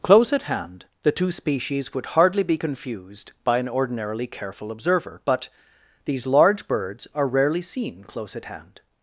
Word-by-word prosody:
Close 225 +8 +8
at 280 - +2
hand 90 +1 -6 0.2
the 150 - +5
two 180 +4 +1
species 140 -4 -1
would 130 - -5
hardly 185 +4 +5
be 165 -3 +1
confused 120 - -3
by 120 -1 +3
an 125 0 -3
ordinarily 120 -2 -3
careful 105 0 -9
observer, 170 +11 -1
but - - 0 0.6
these 130 -3 -1
large 175 +10 +5
birds 95 +2 -3
are 145 -2 +1
rarely 140 +6 +2
seen 235 +8 -4
close - - -7
at - - -9
hand. - - -14
135 Hz, 165 wpm, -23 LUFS, 120-170 Hz, 0.6 s, Close